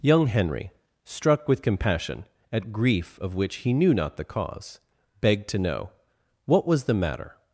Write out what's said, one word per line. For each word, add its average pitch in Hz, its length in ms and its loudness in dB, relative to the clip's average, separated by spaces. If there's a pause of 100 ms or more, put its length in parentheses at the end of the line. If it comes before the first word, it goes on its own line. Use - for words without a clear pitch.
Young 156 220 4
Henry, 95 460 -2 (320)
struck - 440 0
with 135 140 2
compassion 92 640 -2 (260)
at 110 220 -4
grief 107 460 0
of 92 160 -8
which 95 320 -2
he 123 60 2
knew 160 200 4
not 78 220 0
the 78 80 -8
cause, - 560 -8 (400)
begged 104 300 2
to 101 80 -4
know 87 320 -2 (560)
"what 185 200 2
was 160 200 0
the 120 80 0
matter?" 80 420 -2 (180)